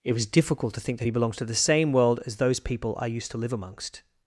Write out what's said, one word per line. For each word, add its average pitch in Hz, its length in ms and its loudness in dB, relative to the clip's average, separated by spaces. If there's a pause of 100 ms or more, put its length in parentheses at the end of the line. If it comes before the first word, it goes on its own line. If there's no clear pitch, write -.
"It 123 100 0
was 117 120 0
difficult 143 480 0
to - 80 -8
think 120 180 -4
that 117 80 -4
he 117 60 2
belongs 113 280 0
to 127 60 -4
the 113 100 -6
same 156 380 2
world 120 340 6
as 113 100 -8
those 127 240 2
people 117 400 -4
I 120 60 -4
used 117 260 -6
to 117 60 -6
live 117 140 -4
amongst. 98 500 -10 (240)